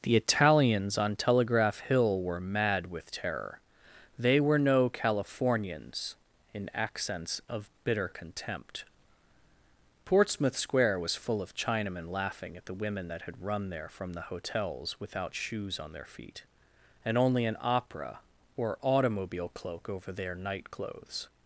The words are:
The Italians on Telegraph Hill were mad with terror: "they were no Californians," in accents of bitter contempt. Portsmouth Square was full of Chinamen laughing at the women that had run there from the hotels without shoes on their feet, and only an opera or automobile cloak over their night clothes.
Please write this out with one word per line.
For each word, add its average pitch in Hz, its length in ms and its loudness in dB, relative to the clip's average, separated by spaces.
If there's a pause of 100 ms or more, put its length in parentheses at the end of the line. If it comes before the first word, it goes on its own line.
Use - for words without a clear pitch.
The 117 120 4
Italians 117 800 6
on 104 180 0
Telegraph 117 720 4
Hill 113 360 4
were 87 160 -2
mad 98 480 0
with 85 240 -10
terror: 55 480 -6 (580)
"they 127 220 4
were 147 180 4
no 135 300 6
Californians," 104 1300 -2 (380)
in 101 200 -6
accents - 760 -6
of 104 200 -6 (140)
bitter 107 240 0
contempt. - 760 -10 (1200)
Portsmouth 185 500 4
Square 113 440 2
was 85 160 -2
full 107 260 -2
of 87 120 -10
Chinamen 98 540 -2
laughing 92 480 -6
at 90 80 -16
the 95 160 -8
women 101 300 -4
that 82 140 -8
had 87 200 -12
run 101 280 -4
there 80 180 -8
from 92 260 -8
the 82 160 -10
hotels 85 680 -4
without 98 340 -6
shoes 101 460 -6
on 78 140 -12
their 73 120 -12
feet, - 380 -16 (580)
and 113 140 0
only 127 300 4
an 110 120 0
opera 101 600 -2 (360)
or 113 280 -2
automobile 107 680 2
cloak - 400 -8
over 95 240 -6
their 92 220 -4
night 98 340 -6
clothes. - 600 -10 (160)